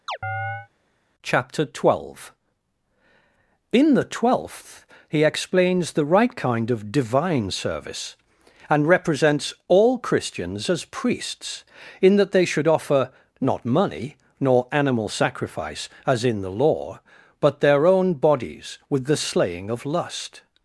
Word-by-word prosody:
Chapter - - -1
twelve. - - -2 1.4
In 275 +5 +6
the - - +2
twelfth, 240 +2 -3 0.2
he 155 -2 +2
explains 180 +2 +1
the 160 - 0
right 200 +10 +4
kind 120 -3 -2
of 105 -4 -5
divine 135 - 0
service, - - -6 0.5
and 150 -1 +3
represents 155 -5 +2
all 225 +8 +5
Christians 100 - -4
as 175 - -1
priests, 245 - -5 0.4
in 190 +1 +7
that 200 -1 +3
they 185 -2 +4
should 155 -1 -1
offer, 145 -4 +2 0.3
not - - -2
money, - - -1 0.2
nor 125 -2 +3
animal 135 -8 +1
sacrifice, - - -4 0.2
as - - +1
in 115 -6 0
the 95 -1 -8
law, - - -1 0.4
but 145 -1 +2
their 145 +1 +5
own 185 -1 +4
bodies, 135 - -1
with 135 -3 -2
the 150 -2 +1
slaying 95 -1 -2
of 120 -1 -6
lust. 160 +4 -6
150 Hz, 120 wpm, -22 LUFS, 125-180 Hz, 1.4 s, in